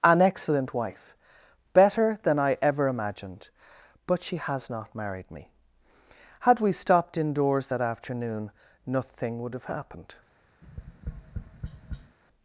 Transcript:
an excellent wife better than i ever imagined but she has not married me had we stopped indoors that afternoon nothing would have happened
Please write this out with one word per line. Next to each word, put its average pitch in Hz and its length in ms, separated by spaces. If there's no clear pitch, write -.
an 170 180
excellent 156 520
wife - 420
better 214 500
than 147 160
i 139 220
ever 143 260
imagined 104 640
but 180 160
she - 140
has 139 320
not 110 260
married 98 340
me 76 220
had 240 180
we 214 120
stopped - 460
indoors 139 520
that 123 140
afternoon 117 680
nothing 123 540
would 120 120
have 127 120
happened - 500